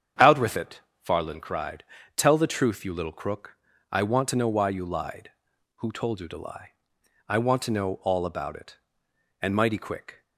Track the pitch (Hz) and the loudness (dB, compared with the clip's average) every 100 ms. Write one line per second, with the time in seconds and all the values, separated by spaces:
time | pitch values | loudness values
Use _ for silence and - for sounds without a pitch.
0 | _ - 131 147 113 90 82 - _ _ | _ 6 6 8 0 -2 -8 -16 _ _
1 | - 87 80 78 - 85 76 73 - - | -2 -2 -2 -8 -6 -6 -6 -10 -20 -20
2 | - - 147 156 160 - 127 95 98 87 | -10 4 4 6 2 2 0 0 -6 -6
3 | 80 - 101 107 - _ _ _ _ 95 | -6 -6 -6 -6 -12 _ _ _ _ -2
4 | 104 123 135 123 117 107 98 95 90 85 | 2 2 2 0 0 2 0 -2 -4 -6
5 | 76 - - _ _ _ _ _ 113 - | -6 -12 -18 _ _ _ _ _ -8 -4
6 | 117 101 85 82 - - - _ _ _ | -6 -6 -8 -12 -12 -14 -18 _ _ _
7 | _ _ - 104 123 127 - 107 95 95 | _ _ -2 0 2 2 0 0 -2 -2
8 | 95 92 87 82 73 - - - _ _ | 0 0 0 -4 -8 -10 -18 -20 _ _
9 | _ _ _ _ 95 101 113 104 - 85 | _ _ _ _ -2 2 2 0 -6 -12
10 | - - _ | -12 -20 _